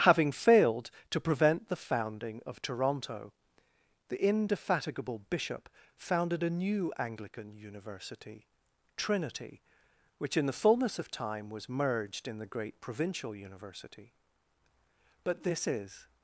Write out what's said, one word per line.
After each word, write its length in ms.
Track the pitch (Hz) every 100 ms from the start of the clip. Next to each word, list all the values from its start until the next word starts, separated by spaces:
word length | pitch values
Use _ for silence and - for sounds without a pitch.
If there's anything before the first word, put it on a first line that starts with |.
Having 300 | 185 165 147
failed 600 | - - 226 135 113 117 - -
to 100 | 160
prevent 480 | - 135 151 165 -
the 80 | 180
founding 640 | - 123 110 107 113 110 -
of 160 | 120
Toronto, 720 | - 123 131 143 - 107 107 _ _ _ _ _ _ _ _
the 180 | - 196
indefatigable 920 | 214 208 202 - 165 151 139 127 110 -
bishop 400 | 175 - 120 - - - _
founded 440 | - 170 175 170
a 80 | 170
new 400 | 170 185 208 170 -
Anglican 560 | 120 110 104 - 104
university, 960 | 104 104 101 101 98 - 117 - 110 _ _ _ _ _ -
Trinity, 680 | - 202 143 - 117 - _ _ _ _ _ _
which 200 | 143 165
in 80 | 139
the 80 |
fullness 440 | - 214 240 240 -
of 140 | 131
time 380 | - 113 107 104
was 180 | 107 -
merged 600 | 127 139 117 101 - 135
in 100 | 110
the 80 | 104
great 340 | 117 107 -
provincial 560 | - 117 170 180 120 104
university. 760 | 98 95 101 - - - 107 _ _ _ _ _ _ _ _ _ _ _ -
But 180 | 175
this 240 | 185 165 -
is 380 | 120 98 - - _